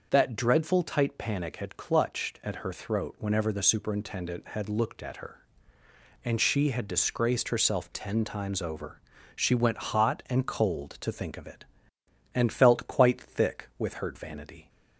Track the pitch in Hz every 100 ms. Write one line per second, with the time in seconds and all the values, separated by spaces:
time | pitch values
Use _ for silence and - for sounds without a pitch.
0 | _ 139 135 110 120 143 151 185 170 -
1 | 143 - 110 101 87 - 101 - - 160
2 | 123 - - - 110 - 95 90 - 104
3 | 76 - 107 107 107 98 - 107 - 104
4 | - 95 87 87 - 107 101 107 113 -
5 | 71 - - - _ _ _ _ _ -
6 | - _ 120 113 - 143 147 117 104 87
7 | - - 117 123 - 117 - 98 - -
8 | 101 107 107 104 98 95 85 78 76 -
9 | _ - - - - 123 117 - - 107
10 | 110 147 - 131 131 - 104 78 71 -
11 | - - 87 - 78 - - _ _ _
12 | _ _ _ 127 120 - 127 120 - -
13 | 123 123 - - 107 - - _ 98 -
14 | 92 - 78 76 73 - - _ _